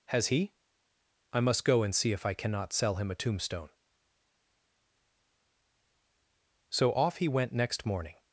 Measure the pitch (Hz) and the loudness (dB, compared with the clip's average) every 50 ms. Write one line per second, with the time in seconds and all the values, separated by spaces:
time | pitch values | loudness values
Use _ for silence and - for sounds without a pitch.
0 | _ - - 123 113 - 127 151 190 - _ _ _ _ _ _ _ _ _ _ | _ 0 0 0 2 2 2 2 0 -2 _ _ _ _ _ _ _ _ _ _
1 | _ _ _ _ _ _ - 120 123 127 117 - - - 131 117 107 101 95 - | _ _ _ _ _ _ 0 2 2 4 2 2 2 4 4 4 2 2 0 0
2 | - 120 104 95 - 104 92 - - 110 104 101 98 - - - 123 107 95 95 | 0 0 -2 0 -2 -4 -4 -2 -4 -2 -2 -2 -4 -4 -2 0 0 0 0 0
3 | 104 98 92 - - 120 107 90 - - 92 87 78 - _ _ _ _ _ _ | -2 -4 -4 -2 -2 -2 -2 -2 -4 -6 -6 -8 -8 -12 _ _ _ _ _ _
4 | _ _ _ _ _ _ _ _ _ _ _ _ _ _ _ _ _ _ _ _ | _ _ _ _ _ _ _ _ _ _ _ _ _ _ _ _ _ _ _ _
5 | _ _ _ _ _ _ _ _ _ _ _ _ _ _ _ _ _ _ _ _ | _ _ _ _ _ _ _ _ _ _ _ _ _ _ _ _ _ _ _ _
6 | _ _ _ _ _ _ _ _ _ _ _ _ _ _ - - 131 123 - 127 | _ _ _ _ _ _ _ _ _ _ _ _ _ _ 0 2 2 2 4 2
7 | 147 175 - - 185 156 131 131 127 120 - 120 120 117 - - - 117 98 90 | 0 0 0 0 -2 0 2 0 -2 0 0 -2 -2 -2 -2 -4 -2 -2 -2 -2
8 | 82 78 - - _ _ | -4 -8 -14 -20 _ _